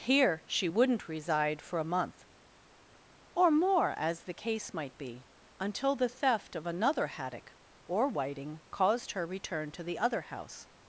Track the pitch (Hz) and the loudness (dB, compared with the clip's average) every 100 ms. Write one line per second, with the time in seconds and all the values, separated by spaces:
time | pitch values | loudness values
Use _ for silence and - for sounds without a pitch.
0 | - 277 240 160 - - 175 185 254 233 | 4 4 4 2 -4 -2 0 4 4 4
1 | - 160 151 151 151 151 - 170 160 180 | -2 -6 0 2 2 0 -4 -2 0 0
2 | 170 - - - - - - - - - | -2 -6 -20 -20 -20 -20 -20 -20 -20 -20
3 | - - - - 359 302 370 381 175 - | -20 -20 -6 4 6 6 6 4 2 0
4 | 160 165 - 175 226 220 - 175 139 - | -2 -2 -8 -6 -4 -4 -4 -6 -8 -8
5 | 135 120 - - - - 202 202 277 277 | -12 -12 -16 -20 -20 -6 -6 0 0 2
6 | 247 - 269 226 - 170 170 170 226 294 | -2 0 2 2 -2 -8 -6 0 0 2
7 | 147 - 131 123 - - - - - 185 | -4 -4 -8 -8 -16 -20 -20 -20 -4 0
8 | 269 175 139 139 143 156 - - 196 240 | 0 0 -2 -4 -8 -10 -12 2 2 2
9 | - 196 170 190 - 165 151 - 170 175 | -2 -6 -4 -6 -4 -6 -6 -6 -6 -2
10 | 247 220 - 113 76 - - - | 0 -2 -6 -10 -10 -14 -18 -20